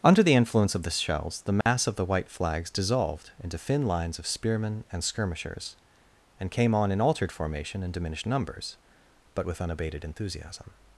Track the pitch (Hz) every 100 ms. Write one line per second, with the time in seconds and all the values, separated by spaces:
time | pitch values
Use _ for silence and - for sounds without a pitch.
0 | 160 190 180 131 117 113 101 - 85 -
1 | - 76 76 - - 101 117 123 - 104
2 | 92 95 - - 87 80 82 - 95 127
3 | 82 76 - - 90 82 - 143 123 87
4 | 82 - - - 113 110 107 107 - 87
5 | - - 101 82 - - - - _ _
6 | _ _ _ _ 95 - 120 107 101 98
7 | 127 156 92 - 80 76 73 98 90 87
8 | 85 80 107 135 - - - - _ _
9 | _ _ _ - 87 85 85 82 80 78
10 | 80 - 104 - 78 - - - -